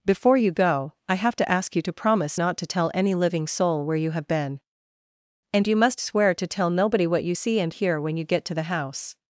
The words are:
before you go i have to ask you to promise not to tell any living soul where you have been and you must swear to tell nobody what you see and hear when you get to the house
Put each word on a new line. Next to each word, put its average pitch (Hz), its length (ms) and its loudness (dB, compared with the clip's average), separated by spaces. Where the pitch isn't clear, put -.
before 247 320 4
you 226 160 4
go 151 420 0
i 185 80 2
have 214 200 0
to - 140 0
ask 185 260 -2
you 170 80 2
to 175 100 -6
promise 180 480 0
not 175 220 0
to 160 80 -8
tell 170 260 0
any 190 220 0
living 175 320 0
soul 160 380 0
where 160 120 0
you 160 140 0
have 156 160 -6
been 143 340 -4
and 202 140 4
you 214 80 2
must 233 240 2
swear 208 360 0
to 180 120 -6
tell 180 220 -2
nobody 185 380 2
what 165 160 0
you 175 120 -2
see 226 280 0
and 165 120 -2
hear 170 280 -2
when 156 160 -4
you 160 80 -4
get 175 220 -2
to 170 80 -8
the 156 100 -2
house 156 500 -8